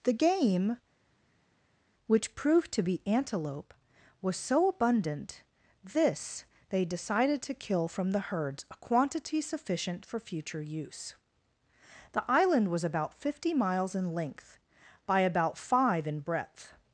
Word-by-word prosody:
The 250 - +4
game, 235 - +3 1.3
which 220 -2 +2
proved 320 +3 +3
to 215 - +2
be 180 -1 -1
antelope, 200 - -2 0.5
was 185 -2 -1
so 315 +8 +3
abundant 235 - 0 0.4
this 310 +12 0 0.2
they 190 -2 +1
decided 235 +10 +1
to 275 - -5
kill 175 -9 -1
from 190 +2 -2
the 205 - +1
herds 155 -8 -5
a - - -15
quantity 285 +5 +1
sufficient 200 - -4
for 230 - -6
future 160 -6 -7
use. 150 0 -9 1.0
The - - -1
island 315 - +5
was 170 0 -1
about 160 -2 -2
fifty 295 +4 -3
miles 190 -7 +1
in 180 -3 -2
length 165 -5 -7 0.5
by 190 -1 +4
about 175 -4 +2
five 250 -11 +3
in 150 0 -4
breadth. 165 +2 -6
195 Hz, 130 wpm, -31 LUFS, 170-260 Hz, 1.3 s, island